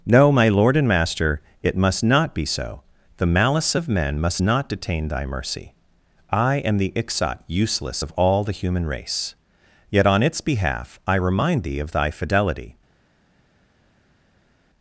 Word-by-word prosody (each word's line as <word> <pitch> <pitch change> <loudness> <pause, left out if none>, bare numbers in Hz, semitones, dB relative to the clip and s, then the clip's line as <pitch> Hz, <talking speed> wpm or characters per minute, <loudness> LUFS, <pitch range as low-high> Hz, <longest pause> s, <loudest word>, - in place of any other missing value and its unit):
No, 135 +6 +8
my 120 -5 +5
Lord 105 +6 +4
and 150 -4 +3
Master, 80 -5 +1 0.2
it - - -1
must 95 +3 +1
not 140 +7 +4
be 80 - -4
so; - - -5 0.3
the 90 - -1
malice 130 - +3
of 170 - -2
men 75 -8 -1
must 85 +2 -1
not 120 +9 +1
detain 90 -6 -5
thy 70 -2 -5
mercy. 65 -1 -7 0.6
I 125 +8 +2
am 110 -7 -1
the 95 -2 -1
ixot 115 - -2
useless 105 +6 -2
of - - -7
all 95 +3 +3
the 100 -4 -6
human 90 -2 -3
race; - - -4 0.6
yet 100 0 +5
on 100 +2 +4
its 160 +1 0
behalf 80 - -3
I 95 - +2
remind 95 - +1
Thee 70 +1 -6
of 75 +2 -7
thy 75 -2 0
fidelity. 100 +2 -2
95 Hz, 160 wpm, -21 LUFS, 85-115 Hz, 0.6 s, No